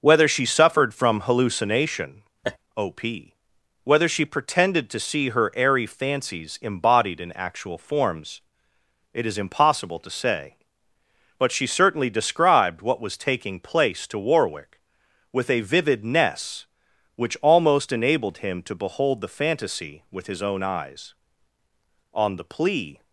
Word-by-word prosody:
Whether 155 Hz, +1 st, +8 dB
she 135 Hz, -3 st, +1 dB
suffered 155 Hz, -3 st, +5 dB
from 115 Hz, -4 st, +2 dB
hallucination, 120 Hz, -1 st, -1 dB, 0.5 s
O -, -, -3 dB
P 115 Hz, -8 st, -8 dB, 0.5 s
whether 155 Hz, +3 st, +5 dB
she 155 Hz, 0 st, +1 dB
pretended 175 Hz, +2 st, 0 dB
to -, -, -5 dB
see 145 Hz, -4 st, -1 dB
her -, -, +1 dB
airy 125 Hz, -3 st, +3 dB
fancies 120 Hz, -, -6 dB
embodied 100 Hz, -1 st, +2 dB
in 90 Hz, 0 st, -10 dB
actual 90 Hz, -2 st, -9 dB
forms, 90 Hz, -, -3 dB, 0.7 s
it 115 Hz, 0 st, -5 dB
is 105 Hz, -2 st, -4 dB
impossible 145 Hz, -, +1 dB
to -, -, -18 dB
say, -, -, -3 dB, 0.8 s
but -, -, +2 dB
she 130 Hz, -, 0 dB
certainly 150 Hz, -2 st, +3 dB
described 110 Hz, -1 st, +3 dB
what -, -, -1 dB
was -, -, -8 dB
taking 105 Hz, -9 st, -3 dB
place -, -, 0 dB
to -, -, -8 dB
Warwick -, -, 0 dB, 0.5 s
with 130 Hz, -1 st, -3 dB
a 115 Hz, -, +2 dB
vivid 145 Hz, -, +1 dB
ness 115 Hz, -, 0 dB, 0.5 s
which 120 Hz, 0 st, -4 dB
almost 150 Hz, -3 st, +5 dB
enabled 125 Hz, +7 st, 0 dB
him 90 Hz, -3 st, -6 dB
to -, -, -9 dB
behold 135 Hz, -1 st, -2 dB
the -, -, -7 dB
fantasy 145 Hz, -, -4 dB
with 95 Hz, -1 st, -11 dB
his 100 Hz, -1 st, -8 dB
own 100 Hz, -1 st, -3 dB
eyes. 95 Hz, 0 st, -7 dB, 1.0 s
On 105 Hz, -2 st, 0 dB
the 90 Hz, -, -12 dB
plea 155 Hz, -, -3 dB
120 Hz, 140 wpm, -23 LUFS, 100-150 Hz, 1.0 s, Whether